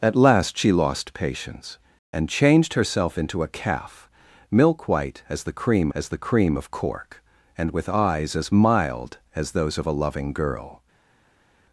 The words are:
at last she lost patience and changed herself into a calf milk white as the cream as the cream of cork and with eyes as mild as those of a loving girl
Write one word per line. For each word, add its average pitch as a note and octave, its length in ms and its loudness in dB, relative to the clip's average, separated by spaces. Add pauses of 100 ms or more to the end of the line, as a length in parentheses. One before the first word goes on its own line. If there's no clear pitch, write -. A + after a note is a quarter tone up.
at A2 120 2
last B2 420 4
she A2 140 4
lost D#2 420 0
patience - 640 -10 (340)
and E2 160 -2
changed D#3 460 4
herself F#2+ 460 -2
into E2 240 -4
a D2+ 40 -4
calf - 600 -8 (400)
milk D#3+ 380 4
white D2 420 -2
as D2 140 -6
the D2 100 -8
cream F#2 420 0
as D#2 140 -6
the E2+ 100 -6
cream F2+ 380 2
of C2+ 160 -8
cork - 500 -8 (340)
and E2 140 -4
with D#2+ 180 -4
eyes E2+ 480 -2
as D#2+ 160 -2
mild F#2 680 2 (160)
as D2+ 160 -4
those D#2 260 -2
of D#2 80 -4
a D2+ 120 -2
loving C#2+ 360 -4
girl C#2+ 480 -6 (920)